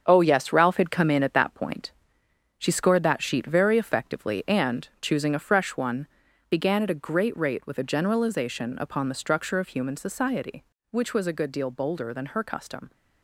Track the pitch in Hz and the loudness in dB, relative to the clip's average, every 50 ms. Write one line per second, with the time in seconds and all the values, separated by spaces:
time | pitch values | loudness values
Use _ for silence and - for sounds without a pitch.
0 | _ - 180 185 175 156 143 131 - - - 156 170 180 185 - 180 165 - - | _ 8 8 8 8 6 4 4 2 2 4 6 6 6 4 2 0 0 2 0
1 | 170 156 147 143 135 135 - 131 - - _ - - - - - - - _ _ | 2 4 4 2 2 2 2 2 2 2 _ -8 -6 -6 -6 -10 -12 -18 _ _
2 | _ _ _ _ _ _ _ _ _ _ _ _ - - 175 - - 185 180 180 | _ _ _ _ _ _ _ _ _ _ _ _ -4 -2 -2 2 4 4 4 4
3 | 165 165 - - - - - 127 - 147 156 175 190 214 220 233 214 - - 113 | 4 2 0 0 -2 -2 -2 -2 -2 2 2 2 4 4 2 0 0 0 -2 -2
4 | - _ - - _ 104 107 92 - - 101 202 139 127 120 135 131 - _ _ | -2 _ -10 -6 _ -4 -4 -4 -2 0 0 0 0 0 -2 -4 -8 -12 _ _
5 | - - 156 147 143 151 147 147 - - 208 190 180 - - - 131 123 120 131 | -4 -2 -2 0 0 -2 -2 -2 0 2 2 2 2 0 -6 -4 -4 -4 -4 -6
6 | 147 _ _ _ _ _ _ _ _ _ - 165 - 190 202 208 214 185 165 143 | -8 _ _ _ _ _ _ _ _ _ -2 0 2 2 2 2 0 -2 -4 -6
7 | - - 156 175 202 240 - 170 160 143 123 - _ - - - 131 131 - 147 | -6 -2 0 0 0 0 0 -2 -2 -2 -2 -4 _ -8 -6 -6 -4 -2 -2 0
8 | 170 196 220 233 233 226 214 151 123 123 - - 120 117 - - 143 - - 147 | 0 0 0 0 0 -2 -2 -4 -4 -4 -6 -6 -6 -6 -4 -6 -8 -4 -4 -4
9 | 139 131 131 - - - 156 156 - - 196 185 190 - - 127 127 135 139 - | -4 -2 -4 -6 -2 0 0 0 0 -4 -4 -4 -4 -4 -6 -6 -6 -4 -8 -8
10 | - 202 - - 262 262 254 170 - - - 160 _ _ _ _ _ _ - 233 | -10 -10 -6 -4 -4 -2 -2 -4 -6 -8 -14 -16 _ _ _ _ _ _ -4 -4
11 | 240 - - 220 185 175 160 160 156 139 135 143 135 131 127 - 131 147 175 160 | -4 0 -2 -2 -2 -2 -2 -2 -4 -4 -4 -4 -6 -6 -4 -4 -4 -4 -4 -4
12 | 120 117 120 131 135 143 - 220 220 - - - - - - - - - _ _ | -6 -8 -6 -8 -10 -6 -6 -6 -6 -4 -8 -8 -8 -10 -14 -14 -14 -18 _ _
13 | _ _ _ _ | _ _ _ _